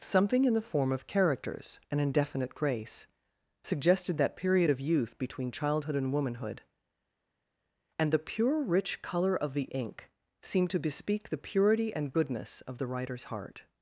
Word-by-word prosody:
Something 205 +7 +4
in 250 - +5
the 225 - +3
form 145 - 0
of 130 -1 -3
characters, 185 -9 0
an 145 - +1
indefinite 140 -2 0
grace, 125 -7 -3 0.6
suggested 180 +2 +2
that 140 -3 +2
period 185 -4 +4
of 135 -2 +2
youth 135 -6 0
between 130 -1 -4
childhood 150 +1 -1
and 135 -1 0
womanhood; 120 -6 -3 1.3
and 160 -1 +2
the 155 - +6
pure 235 - +1
rich 195 -5 +1
color 185 +1 +1
of 145 -4 -2
the 145 -1 0
ink 125 -5 -6 0.3
seemed 180 -2 +1
to 180 - +1
bespeak 205 +7 -2
the - - -2
purity 215 +2 +3
and 145 -3 -3
goodness 135 -6 -2
of 130 -1 -11
the 135 - -2
writer's 125 0 -5
heart. - - -9
150 Hz, 160 wpm, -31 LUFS, 130-185 Hz, 1.3 s, the